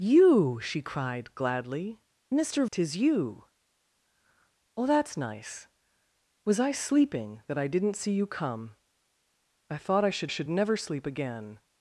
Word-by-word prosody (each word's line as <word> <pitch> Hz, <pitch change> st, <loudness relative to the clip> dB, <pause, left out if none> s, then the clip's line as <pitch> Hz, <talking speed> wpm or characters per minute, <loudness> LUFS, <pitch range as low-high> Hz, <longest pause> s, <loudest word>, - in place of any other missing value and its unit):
"You!" 225 Hz, -, +8 dB
she 150 Hz, +8 st, -4 dB
cried 125 Hz, -4 st, -6 dB
gladly, 135 Hz, -, -4 dB, 0.3 s
"Mister 290 Hz, -1 st, +2 dB
'Tis 170 Hz, -3 st, -2 dB
you! 295 Hz, +8 st, +1 dB, 1.3 s
Oh, 240 Hz, +3 st, -2 dB
that's 295 Hz, 0 st, +3 dB
nice! 110 Hz, -8 st, -8 dB, 0.8 s
Was 210 Hz, +2 st, +3 dB
I 265 Hz, +3 st, +3 dB
sleeping, 125 Hz, -, +1 dB
that 145 Hz, +2 st, -5 dB
I 140 Hz, -, 0 dB
didn't 200 Hz, +7 st, 0 dB
see 205 Hz, -1 st, -2 dB
you 200 Hz, 0 st, +1 dB
come? 115 Hz, -, -7 dB, 0.9 s
I 150 Hz, -, -7 dB
thought 195 Hz, +5 st, +2 dB
I 200 Hz, -2 st, +2 dB
should 165 Hz, -6 st, -4 dB
should 160 Hz, -1 st, -4 dB
never 205 Hz, +6 st, +2 dB
sleep 155 Hz, -9 st, -6 dB
again. 120 Hz, -7 st, -7 dB
165 Hz, 135 wpm, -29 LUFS, -, 1.3 s, You